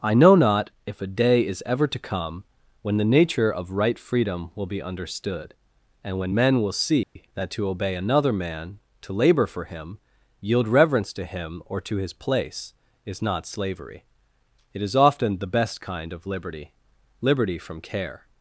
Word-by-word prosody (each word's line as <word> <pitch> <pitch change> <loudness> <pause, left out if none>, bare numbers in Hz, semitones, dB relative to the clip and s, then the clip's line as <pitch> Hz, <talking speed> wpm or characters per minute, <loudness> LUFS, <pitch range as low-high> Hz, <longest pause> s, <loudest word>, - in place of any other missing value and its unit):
I 110 0 +2
know 175 +10 +11
not 105 - +4 0.2
if 105 - -9
a 95 - -5
day 120 +5 +4
is 95 -5 -4
ever 125 +5 +2
to 135 -3 -5
come 90 -4 -6 0.4
when 105 -1 -1
the 105 - +1
nature 130 -3 +5
of 90 -2 -8
right 105 +4 0
freedom 100 -9 -2
will 100 -1 -5
be 100 +1 -6
understood, 90 -2 -7 0.5
and 95 -2 -6
when 95 +1 -3
men 125 +3 +4
will 100 -3 -1
see - - 0
that - - -5
to 105 -4 -3
obey 95 0 -2
another 130 +9 +2
man, 85 0 -6 0.2
to 95 - -10
labor 155 - +5
for 90 - -9
him, 85 +5 -12 0.4
yield 115 +3 +1
reverence 130 -3 +4
to 95 - -7
him 85 -2 -9
or 100 - -6
to 105 - -5
his 95 -3 -5
place, - - -4 0.3
is - - -9
not - - -2
slavery. 95 -3 -8 0.7
It 100 - -6
is 100 - -4
often 135 -8 +5
the 100 - -6
best 115 +3 -1
kind 85 -3 -8
of 85 +1 -13
liberty, 85 -6 -8 0.5
liberty 120 -10 +2
from 80 0 -12
care. - - -8
100 Hz, 180 wpm, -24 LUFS, 90-120 Hz, 0.7 s, know